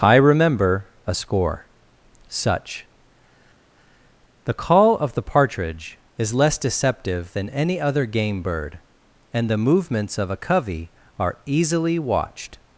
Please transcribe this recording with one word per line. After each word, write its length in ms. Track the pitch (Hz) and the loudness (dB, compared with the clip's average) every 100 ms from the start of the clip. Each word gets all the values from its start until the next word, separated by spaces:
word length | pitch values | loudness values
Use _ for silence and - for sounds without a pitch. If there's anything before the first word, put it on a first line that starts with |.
I 140 | 101 | 8
remember 680 | 123 139 147 165 117 95 95 - _ | 8 6 6 4 4 2 0 -4 _
a 80 | - | -6
score 540 | 90 - 101 85 82 - _ _ _ _ _ _ | -6 -2 0 0 -4 -12 _ _ _ _ _ _
such. 560 | - 117 90 - - - _ _ _ _ _ _ _ _ _ _ _ _ _ _ _ - | -4 -2 -2 -4 -18 -18 _ _ _ _ _ _ _ _ _ _ _ _ _ _ _ -8
The 80 | |
call 420 | - - 175 220 226 | -6 4 6 6 4
of 200 | 147 - | -2 -4
the 60 | |
partridge 760 | - 147 135 - 82 80 - - _ - | 0 2 2 0 -6 -8 -16 -20 _ -6
is 160 | 110 | -2
less 220 | 120 147 - | 2 2 2
deceptive 760 | 127 - 135 120 - 90 87 | -4 0 -2 -2 -4 -4 -4
than 160 | 101 98 | -8 -6
any 280 | 139 160 180 | -4 -4 -2
other 280 | 147 139 120 | -2 -2 -2
game 360 | 110 107 98 | -2 -2 -2
bird, 360 | 90 82 76 80 _ _ _ _ _ | -4 -4 -6 -12 _ _ _ _ _
and 160 | 117 113 | -4 -2
the 80 | 107 | 0
movements 600 | 117 185 175 113 101 - | 2 2 0 -4 -4 -4
of 120 | 92 | -4
a 80 | 95 | -6
covey 520 | - 185 110 82 82 _ _ - | -2 -2 -2 -8 -10 _ _ -4
are 160 | 90 - - | -4 -4 -4
easily 540 | 143 160 165 165 170 | -2 0 0 -2 -2
watched. 580 | 135 92 - - - - _ | -2 -2 -2 -12 -18 -20 _